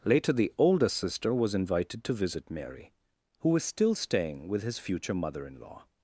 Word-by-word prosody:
Later - - +4
the - - +1
older 185 +2 +6
sister 95 +5 -1
was 115 -4 +1
invited 95 +4 -2
to 135 - -1
visit 95 -8 -4
Mary, - - -11 0.5
who 160 - +3
was 165 -1 +3
still 220 +1 +2
staying 80 - -2
with 105 +1 -2
his 120 0 -4
future 95 +2 -4
mother 80 -5 -5
in 65 -1 -16
law. - - -18
100 Hz, 190 wpm, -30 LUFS, 85-120 Hz, 0.5 s, older